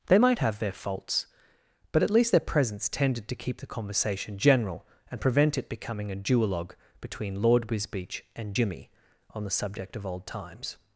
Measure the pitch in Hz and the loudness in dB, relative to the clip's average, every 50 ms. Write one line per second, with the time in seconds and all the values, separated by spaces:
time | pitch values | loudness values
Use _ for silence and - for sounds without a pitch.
0 | _ - 180 208 240 254 247 - 135 113 104 104 110 101 92 - - 101 95 - | _ 6 6 6 8 6 4 2 0 0 0 0 -4 -4 -4 -4 -6 -6 -6 -6
1 | _ - - - - _ _ _ _ _ _ _ _ _ _ _ _ _ - 156 | _ -4 -4 -4 -6 _ _ _ _ _ _ _ _ _ _ _ _ _ 0 2
2 | 175 - 202 226 240 - - 165 - - - 156 131 110 104 101 - - - - | 2 4 4 4 4 6 4 2 2 2 2 2 2 2 -2 -6 -6 -6 -2 0
3 | 139 135 123 120 104 - 127 - - 131 123 - - - - 120 104 98 98 - | 0 0 0 -2 -4 -8 -8 -6 -4 -6 -6 -6 -10 -8 -8 -6 -6 -4 -4 -2
4 | - 110 98 95 - - 101 98 - 143 135 123 113 95 85 82 - _ _ _ | -2 -2 -4 -4 -6 -8 -6 4 6 6 6 6 2 -2 -4 -8 -12 _ _ _
5 | _ _ - 113 - 135 117 143 147 151 - 143 - _ - - - - 110 104 | _ _ -10 0 0 2 4 4 4 4 2 -2 -6 _ -10 -8 -6 -6 -6 -4
6 | 104 104 95 98 98 - 127 120 110 101 95 85 87 90 - _ _ _ _ _ | -4 -4 -6 -6 0 2 4 4 4 2 0 -2 -4 -6 -12 _ _ _ _ _
7 | - - - - 110 98 95 98 104 117 120 120 113 107 117 104 104 - - 98 | -12 -12 -8 -6 -6 -4 -2 0 4 4 4 4 2 0 -4 -4 -4 -4 -6 -8
8 | 90 - - - _ _ _ - 113 104 101 120 117 101 87 - - _ _ _ | -6 -8 -12 -14 _ _ _ -10 -8 -4 -2 0 0 0 -2 -8 -12 _ _ _
9 | _ _ _ _ _ _ - 107 104 98 - - - 98 101 107 95 - - 107 | _ _ _ _ _ _ -8 -8 -6 -4 -4 -4 -4 -6 -6 -8 -10 -8 -8 -8
10 | 98 95 90 92 90 - - 107 87 - - 123 - - - _ _ _ _ | -6 -6 -6 -8 -8 -10 -10 -10 -10 -10 -12 -12 -12 -12 -12 _ _ _ _